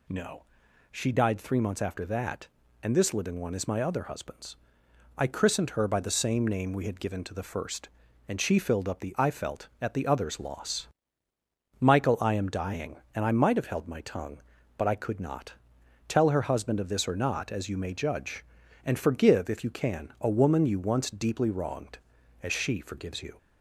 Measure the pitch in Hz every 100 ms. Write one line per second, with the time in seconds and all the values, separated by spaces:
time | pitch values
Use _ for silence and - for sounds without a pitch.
0 | _ 92 - - _ _ _ _ _ -
1 | 135 117 117 107 - 127 107 98 101 -
2 | 87 113 123 - - _ _ _ 107 139
3 | 185 107 92 87 87 92 - 110 143 160
4 | - - - - - - _ _ _ _
5 | - - 135 - 208 - 165 - 104 101
6 | 92 - 117 117 113 98 92 95 90 90
7 | 95 92 87 90 - 98 - - - _
8 | _ _ - 98 - 196 - 107 95 92
9 | 92 110 139 - 76 71 - _ 117 135
10 | 135 143 80 - 69 69 - - - _
11 | _ _ _ _ _ _ _ _ 131 139
12 | 135 117 113 107 95 92 85 85 76 73
13 | _ 110 110 113 160 240 - 85 82 80
14 | - 92 71 73 - - _ - 104 104
15 | - 98 85 65 - - _ _ _ _
16 | - 151 156 143 127 123 107 104 92 98
17 | - 92 131 104 - 104 95 95 92 92
18 | 147 92 67 - - - - - - 123
19 | 151 127 226 117 90 110 120 - 131 82
20 | 73 - 117 107 143 160 147 98 95 123
21 | - 101 113 113 117 92 80 67 - -
22 | _ _ _ _ 90 - - 101 - -
23 | 85 - - - _ _